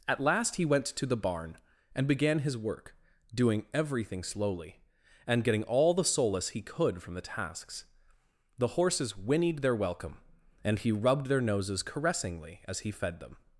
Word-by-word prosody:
At - - +2
last 225 +12 +3
he 180 - +1
went 140 -3 +3
to 140 0 -2
the 125 -2 0
barn 80 -6 -4 0.4
and 130 +1 0
began 150 +2 +4
his 145 -4 -2
work, 110 -1 -7 0.4
doing 110 -4 +2
everything 120 - -2
slowly, 95 -3 -4 0.5
and 120 -1 +3
getting 110 -3 +2
all 135 +10 +5
the 185 -1 +1
solace 95 -9 +3
he - - -7
could 90 0 -1
from 85 - -12
the 90 - -7
tasks. - - -8 0.7
The 120 -1 +1
horses 170 - +1
whinnied 150 - +1
their 130 -3 +3
welcome 100 -5 -4 0.4
and 105 -1 +2
he 115 +2 +1
rubbed 130 +6 +3
their 135 -1 +3
noses 100 -4 0
caressingly 105 - -3
as 95 0 -4
he 110 - -5
fed 85 -4 -5
them. - - -17
120 Hz, 170 wpm, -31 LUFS, 100-145 Hz, 0.7 s, all